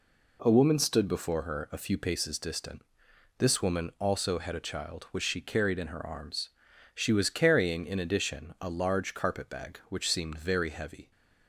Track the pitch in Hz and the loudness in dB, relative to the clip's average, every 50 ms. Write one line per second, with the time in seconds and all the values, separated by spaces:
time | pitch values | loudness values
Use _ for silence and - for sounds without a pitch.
0 | _ _ _ _ _ _ _ _ - 120 110 120 135 156 156 147 - - - 117 | _ _ _ _ _ _ _ _ 4 8 8 8 8 8 4 2 0 2 2 2
1 | 101 90 90 - - - 85 80 76 82 76 73 76 - - 73 - - 98 - | 2 2 -2 -2 -2 -2 -2 -2 -2 -4 -6 -6 -6 -8 -10 -12 -2 -2 -2 0
2 | - 90 85 - - 80 78 - - 82 78 - - - 78 78 _ _ _ _ | 0 -2 -2 -2 -4 -6 -6 -6 -6 -6 -6 -6 -8 -10 -14 -14 _ _ _ _
3 | _ _ _ - _ _ _ _ - 127 - - - 92 87 85 85 82 - _ | _ _ _ -20 _ _ _ _ 2 2 4 2 2 0 0 0 -2 -4 -6 _
4 | 98 101 98 - - 98 90 82 - 92 82 82 - - - 78 73 82 82 85 | 0 0 2 2 0 -2 -2 -2 -4 -6 -6 -6 -8 -6 -8 -8 -8 -8 -12 -14
5 | - - - 92 - - - 92 - - - 113 104 98 92 90 85 78 78 80 | -14 -8 -6 -4 -2 -2 -4 -4 -8 -2 0 2 2 2 0 -2 -4 -6 -8 -8
6 | 78 78 80 76 76 78 - - - - _ _ _ _ - - - - _ - | -8 -8 -8 -10 -10 -8 -8 -8 -10 -10 _ _ _ _ -20 -20 -20 -18 _ -2
7 | - - 110 101 95 - - - 165 165 165 127 92 87 82 85 85 - 98 95 | 2 4 4 4 4 2 2 4 6 6 6 6 4 2 0 -2 -4 -4 -4 -4
8 | 87 82 101 95 - - - 69 78 82 - _ - 90 85 85 90 90 95 95 | 0 2 0 0 0 -2 -6 -8 -12 -14 -12 _ -8 -6 -2 0 0 2 2 0
9 | 90 - - - - 92 - - - _ - 65 - - 87 - - _ 95 90 | 0 -2 -4 -2 -2 -2 -2 -2 -10 _ -10 -12 -12 -12 -14 -20 -12 _ -6 -4
10 | - - - 92 82 80 82 80 78 92 92 90 85 80 76 - 80 - - - | -2 -2 -2 -2 -2 -6 -8 -6 -2 0 0 0 0 -2 -4 -8 -10 -10 -10 -16
11 | - _ _ _ _ _ _ _ _ | -20 _ _ _ _ _ _ _ _